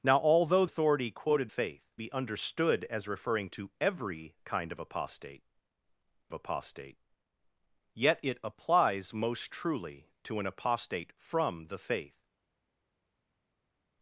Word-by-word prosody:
Now 135 +1 +8
although 170 +5 +6
authority 150 -8 +2
quoted 135 +2 +1
faith 105 - -4
be 115 0 -9
understood 130 +5 0
as 110 -3 -5
referring 100 0 -1
to 100 -1 -9
every 95 - -1
kind - - -3
of - - -8
apostate 70 0 -8 0.9
apostate, 70 0 -8 1.0
yet - - +5
it - - -1
applies 95 0 +3
most 115 +1 -2
truly 70 -1 -4 0.2
to 110 - -4
an 100 - -2
apostate 95 -2 -2
from 155 - -2
the - - -8
faith. - - -4
115 Hz, 110 wpm, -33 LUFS, 95-150 Hz, 1.0 s, Now